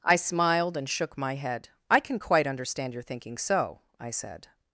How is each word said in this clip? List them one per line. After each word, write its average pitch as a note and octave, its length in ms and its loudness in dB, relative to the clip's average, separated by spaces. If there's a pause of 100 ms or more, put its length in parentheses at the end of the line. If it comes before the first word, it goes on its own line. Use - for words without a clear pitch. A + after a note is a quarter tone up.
I F3 120 6
smiled E3+ 600 2
and C#3 120 -4
shook - 280 -4
my C3+ 180 -2
head. B2 340 -6 (200)
"I B3 100 6
can C4+ 200 -4
quite D#3 300 4
understand C3 460 -6
your A#2+ 80 -8
thinking A#2+ 360 -10
so," C#3+ 420 -2 (200)
I A#2 100 -10
said. G2+ 380 -10 (260)